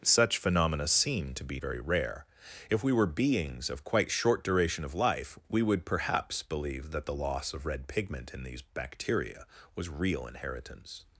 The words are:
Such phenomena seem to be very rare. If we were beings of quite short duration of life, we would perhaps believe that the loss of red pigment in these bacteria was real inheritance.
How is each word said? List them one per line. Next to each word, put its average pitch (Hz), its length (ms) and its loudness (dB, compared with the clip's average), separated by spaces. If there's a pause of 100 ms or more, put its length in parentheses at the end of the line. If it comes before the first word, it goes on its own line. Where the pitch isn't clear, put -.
Such - 360 6
phenomena 82 480 4
seem 78 480 2
to - 80 -8
be 67 180 -6
very 65 180 -4
rare. 67 480 -2 (440)
If 110 120 2
we 135 120 4
were 110 120 6
beings 82 640 0
of - 160 -6
quite 107 260 2
short - 320 4
duration 87 440 2
of 71 80 -8
life, 85 440 0 (120)
we 113 120 4
would 104 220 2
perhaps - 580 -2
believe 73 500 -4
that 76 120 -4
the 71 100 -4
loss 69 380 -4
of 71 140 -8
red 69 200 -4
pigment 67 460 -6
in 64 120 -10
these 62 180 -10
bacteria - 840 -4 (280)
was 87 160 -6
real 76 360 0
inheritance. - 800 -10 (140)